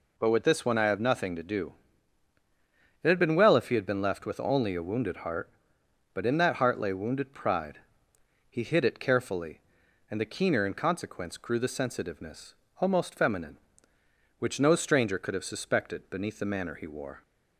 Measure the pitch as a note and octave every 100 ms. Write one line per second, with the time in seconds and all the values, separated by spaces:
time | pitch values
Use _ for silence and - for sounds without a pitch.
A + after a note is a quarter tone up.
0 | _ _ A2+ A2+ D#3+ D#3 B2 A2+ G#2+ G2+
1 | A#2+ B2+ F#2+ E2+ E2 G#2 D#2 - _ _
2 | _ _ _ _ _ _ _ _ _ _
3 | D3+ F3+ D#3+ D#3+ G#3+ C#3 - A#2+ G2 G2
4 | G2 F#2 - - D#2+ C#3 G#2 F2 E2+ A2+
5 | G#2 E2+ E2+ E2+ - _ _ _ _ _
6 | _ - G#2+ D#3 E3+ - B2 - G#2 F#2+
7 | G#2+ C3+ C3+ - A2 F2+ D2+ - _ _
8 | _ _ _ _ _ - A2 C#3 A#2 -
9 | - B2+ - F#2 E2 - _ _ _ _
10 | _ G#2+ A2 - F#3 B2 G2 F#2 D#3 F3
11 | - - E2+ - - A#2 A#2+ - B2+ -
12 | F2 D#2+ E2 D2+ - _ _ - F#3+ F#3
13 | E3+ - D3+ F#2+ D#2 C2+ _ _ _ _
14 | _ _ _ _ A#2+ - C#3+ E3 - D3
15 | A2 F#2 - F#2+ - G#2+ - A#2 - E2+
16 | _ F#2+ G#2 - G2+ G2+ F2 - E2 D2+
17 | C#2 - _ _ _